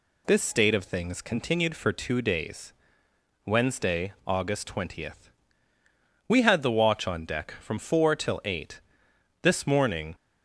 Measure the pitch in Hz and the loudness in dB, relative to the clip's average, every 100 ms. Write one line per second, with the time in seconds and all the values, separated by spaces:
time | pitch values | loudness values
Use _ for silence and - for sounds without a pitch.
0 | _ _ - 208 - - 107 107 - 92 | _ _ 0 2 2 2 4 2 -2 -6
1 | 87 90 - 117 - 170 165 156 - - | -6 -8 -6 -6 -2 -2 -2 -2 -4 -2
2 | - 123 113 85 - - - _ _ _ | -4 -2 0 -2 -4 -12 -18 _ _ _
3 | _ _ _ _ - 110 127 - 98 85 | _ _ _ _ 0 2 2 0 -2 -2
4 | 95 - - 95 92 104 - - 90 - | -4 -8 -4 -2 -2 -6 -6 -6 -6 -8
5 | 76 - _ _ _ _ _ _ _ _ | -12 -12 _ _ _ _ _ _ _ _
6 | _ _ - 247 226 185 135 110 110 107 | _ _ 2 4 6 4 4 4 4 4
7 | - 85 82 78 - - - 110 - 165 | -2 -4 -4 -6 -6 -16 -6 -6 0 2
8 | 160 151 - 98 - 85 - - _ _ | 2 2 -2 -4 -4 -6 -8 -18 _ _
9 | _ _ _ _ 165 180 - 143 131 82 | _ _ _ _ 0 2 0 2 2 -2
10 | 78 76 _ _ | -8 -14 _ _